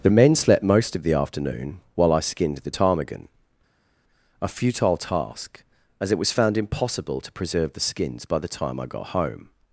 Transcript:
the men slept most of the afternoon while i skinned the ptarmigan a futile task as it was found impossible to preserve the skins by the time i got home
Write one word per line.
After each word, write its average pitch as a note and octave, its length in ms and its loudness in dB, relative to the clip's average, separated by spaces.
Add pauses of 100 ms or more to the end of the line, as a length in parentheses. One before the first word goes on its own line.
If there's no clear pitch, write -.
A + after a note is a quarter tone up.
the F#2+ 80 6
men B2 260 8
slept G#2+ 300 4
most G2+ 320 2
of D#2+ 80 -4
the E2 80 2
afternoon C#2+ 680 -4 (120)
while E2+ 200 4
i D#2 80 4
skinned D2+ 360 -2
the C#2 140 -10
ptarmigan D2+ 600 -2 (1120)
a - 60 -2
futile A#2 500 0
task - 680 -6 (340)
as G2+ 140 -2
it F2+ 60 0
was G#2 120 -2
found G#2+ 260 2
impossible G2 640 -4
to - 120 -16
preserve E2 400 -2
the - 80 -12
skins B1+ 440 -4
by E2 140 -2
the D#2+ 100 -6
time C2 300 -6
i C2 80 -6
got G#1+ 200 -10
home B1+ 420 -4 (240)